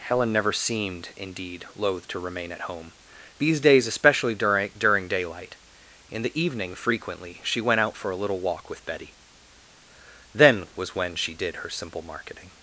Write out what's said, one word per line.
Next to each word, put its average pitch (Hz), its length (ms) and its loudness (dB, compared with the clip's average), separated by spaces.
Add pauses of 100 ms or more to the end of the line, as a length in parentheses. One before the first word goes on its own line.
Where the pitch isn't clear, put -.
Helen 123 320 2
never 104 180 4
seemed, 98 640 -4
indeed, 92 500 -10 (100)
loath 95 320 -2
to 92 120 -6
remain 87 320 -6
at 85 100 -10
home 82 320 -10 (440)
these 156 240 2
days 135 260 8
especially 123 460 4
during 101 440 0
during 104 300 2
daylight. 90 480 -4 (540)
In 113 120 -6
the 123 180 -2
evening, 113 340 -2
frequently, 90 720 -4
she - 160 -2
went 113 200 4
out 110 160 2
for 104 140 -4
a 92 60 -2
little 98 240 -2
walk 87 300 -2
with - 160 -10
Betty. 78 300 -8 (1160)
Then 113 320 6 (100)
was 90 200 -6
when 90 200 -4
she - 180 -6
did 85 240 -6
her 85 120 -10
simple 82 320 -8
marketing. 80 500 -14 (100)